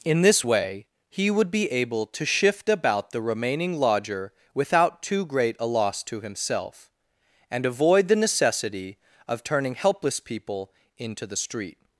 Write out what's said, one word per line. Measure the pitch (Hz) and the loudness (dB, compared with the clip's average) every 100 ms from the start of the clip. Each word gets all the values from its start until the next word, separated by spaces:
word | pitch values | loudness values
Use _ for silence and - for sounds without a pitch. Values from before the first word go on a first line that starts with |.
In | 165 160 | 0 4
this | 190 - | 6 4
way | 120 107 95 98 - _ _ | 2 2 0 -8 -16 _ _
he | - 202 | -2 2
would | 208 190 | 2 2
be | 214 185 | 0 0
able | 127 120 113 110 | 0 -2 -2 -4
to | - 151 | -4 -4
shift | - 196 202 - | 2 2 2 -2
about | 208 131 104 - | 0 2 0 -2
the | 117 | -6
remaining | 113 110 120 143 180 160 | -4 -2 -2 -2 -2 0
lodger | 127 104 101 98 98 _ _ | 2 2 0 -8 -8 _ _
without | 127 139 170 170 - | -4 2 4 4 0
too | - 196 170 | -4 -4 -2
great | 135 117 107 | 0 0 0
a | 117 | -2
loss | 117 101 - | 0 0 -2
to | - 110 | -10 -10
himself, | 104 98 - 110 92 - - _ _ _ _ _ _ | -10 -8 -4 -4 -6 -14 -20 _ _ _ _ _ _
and | 123 131 | -2 -2
avoid | 123 151 190 185 | 2 4 4 4
the | 214 | 2
necessity | 220 - 123 - 107 98 92 - _ _ - | 2 2 2 0 -6 -8 -12 -14 _ _ -8
of | 120 | -8
turning | - 147 135 123 | -2 -2 -2 2
helpless | 196 196 143 - | 0 2 -2 -4
people | - 107 - 98 95 _ _ _ | -8 -8 -6 -8 -8 _ _ _
into | 117 107 104 | -10 -8 -8
the | 98 | -8
street. | - 120 92 - _ | -6 -6 -8 -10 _